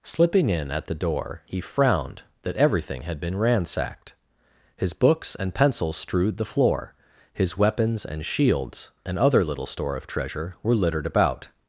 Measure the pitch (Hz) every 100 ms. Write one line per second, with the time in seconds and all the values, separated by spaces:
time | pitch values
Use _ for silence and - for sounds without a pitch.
0 | - - 170 190 135 85 71 76 - 78
1 | 87 73 - - _ 95 - - 139 87
2 | 65 - - _ 92 87 147 98 - 67
3 | 76 76 85 95 113 117 85 - - -
4 | - _ _ _ _ _ _ _ 92 -
5 | 135 160 - - 95 - 143 - 82 78
6 | - 92 98 92 - - 120 73 - _
7 | _ _ _ - 92 - 104 - 113 113
8 | - 78 - - 139 76 64 - - _
9 | - 92 139 123 80 67 67 - 71 67
10 | - - 67 76 82 - 110 117 87 78
11 | 71 107 85 65 - _